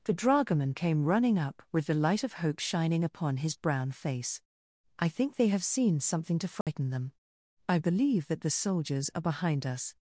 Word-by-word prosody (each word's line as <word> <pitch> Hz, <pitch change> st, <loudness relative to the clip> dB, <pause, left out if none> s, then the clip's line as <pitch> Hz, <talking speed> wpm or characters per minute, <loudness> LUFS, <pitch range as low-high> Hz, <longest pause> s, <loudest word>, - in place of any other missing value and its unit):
The 215 Hz, -, +2 dB
dragoman 185 Hz, -, +3 dB
came 160 Hz, -3 st, +1 dB
running 215 Hz, +6 st, +4 dB
up 140 Hz, -5 st, -4 dB
with 165 Hz, -4 st, 0 dB
the 160 Hz, -, +1 dB
light 155 Hz, +9 st, +2 dB
of 265 Hz, -, -3 dB
hope 160 Hz, -2 st, -2 dB
shining 165 Hz, -1 st, +1 dB
upon 150 Hz, -4 st, -2 dB
his 155 Hz, +2 st, -2 dB
brown 135 Hz, -4 st, -1 dB
face. 130 Hz, -3 st, -4 dB, 0.6 s
"I 170 Hz, -, +2 dB
think 255 Hz, -, -2 dB
they 240 Hz, -4 st, +4 dB
have 200 Hz, -2 st, +1 dB
seen 210 Hz, -, +3 dB
something 165 Hz, +4 st, 0 dB
to 190 Hz, -, -3 dB
frighten 150 Hz, -5 st, -4 dB
them. 130 Hz, +1 st, -5 dB, 0.6 s
I 180 Hz, -, +5 dB
believe 180 Hz, -, +2 dB
that 160 Hz, -2 st, -3 dB
the 160 Hz, -, -1 dB
soldiers 145 Hz, -5 st, 0 dB
are 175 Hz, -, -4 dB
behind 160 Hz, -3 st, -1 dB
us. 125 Hz, -2 st, -4 dB
165 Hz, 190 wpm, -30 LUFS, 145-185 Hz, 0.6 s, I